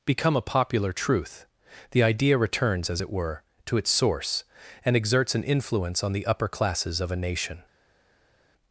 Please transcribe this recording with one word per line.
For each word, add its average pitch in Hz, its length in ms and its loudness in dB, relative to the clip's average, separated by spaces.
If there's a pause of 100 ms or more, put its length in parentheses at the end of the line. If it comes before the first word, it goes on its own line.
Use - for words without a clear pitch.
Become 151 300 2
a 123 60 4
popular 107 520 0
truth - 520 -2 (460)
the 120 120 4
idea 120 340 4
returns, 104 520 0
as 87 120 -4
it 95 100 -6
were, 82 340 -4 (220)
to 117 120 0
its - 120 -2
source - 540 0 (400)
and 123 120 2
exerts 117 400 2
an 113 80 0
influence 107 600 -2
on 98 80 -2
the 98 140 -2
upper 110 220 0
classes 90 520 -2
of 87 120 -2
a 90 40 0
nation. 90 440 -4 (1120)